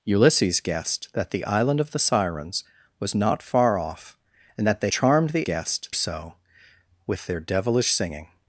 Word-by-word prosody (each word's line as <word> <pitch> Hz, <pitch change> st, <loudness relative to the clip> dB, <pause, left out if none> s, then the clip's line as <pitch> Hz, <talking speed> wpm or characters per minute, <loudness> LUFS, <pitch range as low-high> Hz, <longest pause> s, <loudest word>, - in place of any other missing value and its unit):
Ulysses 100 Hz, -, +5 dB
guessed 80 Hz, -3 st, -3 dB
that -, -, -4 dB
the -, -, -4 dB
island 115 Hz, +8 st, +1 dB
of 150 Hz, 0 st, -2 dB
the 150 Hz, -, -4 dB
Sirens 85 Hz, -, 0 dB, 0.4 s
was 100 Hz, 0 st, -3 dB
not 105 Hz, 0 st, 0 dB
far 120 Hz, -4 st, +3 dB
off, -, -, -9 dB, 0.4 s
and 105 Hz, -, -1 dB
that 105 Hz, -1 st, +1 dB
they 100 Hz, -, +1 dB
charmed 150 Hz, +8 st, +4 dB
the 165 Hz, -, -2 dB
guessed 80 Hz, -3 st, -3 dB
so 80 Hz, +2 st, -3 dB, 0.7 s
with 105 Hz, -4 st, -5 dB
their 90 Hz, -2 st, -4 dB
devilish 100 Hz, +8 st, +1 dB
singing. 80 Hz, -3 st, -2 dB
100 Hz, 165 wpm, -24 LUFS, 85-125 Hz, 0.7 s, Ulysses